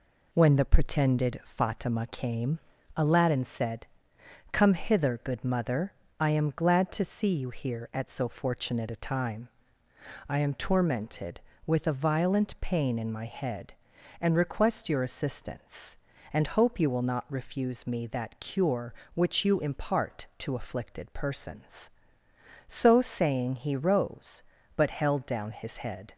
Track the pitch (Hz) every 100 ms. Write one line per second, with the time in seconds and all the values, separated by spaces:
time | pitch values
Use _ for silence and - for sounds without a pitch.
0 | _ _ _ - 160 139 135 - - -
1 | 135 127 127 - - - 117 110 120 117
2 | 117 - 123 117 120 160 _ _ _ -
3 | 151 170 170 139 127 - 117 113 - -
4 | _ _ - - - - 202 180 - 208
5 | 143 117 - 123 127 123 117 127 196 _
6 | _ _ 156 151 151 - 165 175 185 -
7 | 190 - 208 165 127 - 131 117 117 131
8 | - - 123 - 131 123 - 120 113 113
9 | - 135 123 110 123 _ _ _ _ _
10 | - - - 143 147 139 - 190 175 120
11 | 110 - 92 - - _ - 160 - 135
12 | 156 156 180 202 208 - - 175 139 117
13 | 113 110 113 - 131 98 - - _ -
14 | - - 170 165 175 - 220 - - 143
15 | 127 - 143 - - - - - - -
16 | _ - - 151 151 - 240 240 151 123
17 | 127 123 - 135 - 135 127 120 - 120
18 | 117 127 113 - - 190 175 120 120 -
19 | - - 175 - 196 202 147 135 - 180
20 | 104 - - _ - 123 - 127 - -
21 | - - 143 135 - 214 - - - _
22 | _ _ _ _ - - - - 233 233
23 | 254 - 156 131 123 123 147 139 160 196
24 | 120 - - - - _ _ - 156 -
25 | 147 143 - 117 107 - 113 - 120 95
26 | 101